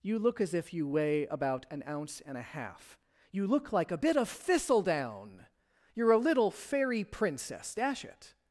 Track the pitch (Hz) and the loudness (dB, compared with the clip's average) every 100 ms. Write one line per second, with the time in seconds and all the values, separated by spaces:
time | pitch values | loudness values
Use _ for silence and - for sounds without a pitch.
0 | 190 220 226 240 185 170 160 170 143 151 | -2 2 2 2 0 0 -4 -4 0 2
1 | 151 151 147 147 139 131 - 147 139 147 | 2 2 0 -2 0 -2 -6 -12 -8 -8
2 | 147 - 151 131 113 151 110 - - - | -8 -12 -12 -12 -10 -10 -10 -12 -20 -20
3 | _ _ _ 190 196 285 294 196 160 170 | _ _ _ -4 0 0 2 0 0 0
4 | 311 302 233 - - 359 - 233 180 151 | 2 2 0 -4 0 2 4 2 4 0
5 | 127 101 104 95 - _ _ _ _ - | -2 -8 -14 -18 -20 _ _ _ _ 0
6 | 226 226 277 269 208 - - 277 262 226 | 6 6 6 4 2 0 -2 0 2 0
7 | 196 - 208 135 - 110 - - 262 269 | -4 -2 -2 -2 -10 -10 -8 -4 -2 -4
8 | - - - _ _ | -10 -16 -20 _ _